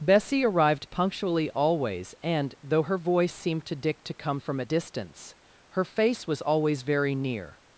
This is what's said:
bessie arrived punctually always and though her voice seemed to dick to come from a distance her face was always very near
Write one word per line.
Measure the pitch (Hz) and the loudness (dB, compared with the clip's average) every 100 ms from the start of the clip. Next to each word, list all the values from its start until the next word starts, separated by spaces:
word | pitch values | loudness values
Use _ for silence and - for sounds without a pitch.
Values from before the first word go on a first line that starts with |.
bessie | 156 202 - 269 | 6 4 4 0
arrived | 247 175 151 147 - | 2 4 4 2 -2
punctually | - 190 - 196 170 156 | 0 0 0 0 0 0
always | - 151 165 123 92 92 - | 0 2 2 -2 -4 -8 -8
and | 165 160 139 - | -2 -2 -2 -6
though | 139 156 | 0 0
her | 151 190 | 2 -2
voice | 170 175 175 | 0 2 0
seemed | - 175 160 - | -2 -4 -4 -4
to | |
dick | 151 156 151 | -4 -4 -4
to | - | -10
come | - 156 139 | -8 -4 -4
from | - 135 | -4 -4
a | |
distance | 120 160 - 127 90 - - - _ - _ | 0 -2 -2 -8 -10 -14 -20 -20 _ -20 _
her | 190 | -4
face | 180 - 220 247 | -2 2 2 0
was | - 147 | -4 -4
always | - 156 151 143 | 0 2 2 0
very | 127 143 143 135 | 0 0 0 0
near | 135 113 80 - _ | -2 -4 -8 -18 _